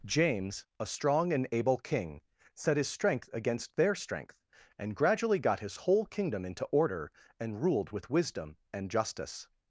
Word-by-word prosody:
James, 105 Hz, -, +1 dB
a -, -, -3 dB
strong 150 Hz, +4 st, +2 dB
and 130 Hz, -4 st, +1 dB
able 120 Hz, +3 st, +3 dB
king, 80 Hz, -10 st, -4 dB, 0.3 s
set 155 Hz, -2 st, +2 dB
his 145 Hz, -2 st, +2 dB
strength 195 Hz, -, 0 dB
against 115 Hz, +1 st, -3 dB
their 195 Hz, +6 st, +5 dB
strength, 195 Hz, -, -7 dB, 0.3 s
and 105 Hz, +1 st, -6 dB
gradually 220 Hz, -, +4 dB
got -, -, +2 dB
his 100 Hz, -2 st, -8 dB
whole 200 Hz, +4 st, +5 dB
kingdom 175 Hz, -, -2 dB
into 90 Hz, -1 st, -5 dB
order -, -, +2 dB, 0.3 s
and 115 Hz, -1 st, -6 dB
ruled 180 Hz, -7 st, +2 dB
with 100 Hz, -4 st, -7 dB
wisdom 135 Hz, -, -1 dB, 0.2 s
and 95 Hz, -1 st, -5 dB
justice. -, -, -3 dB
130 Hz, 160 wpm, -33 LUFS, 100-170 Hz, 0.3 s, their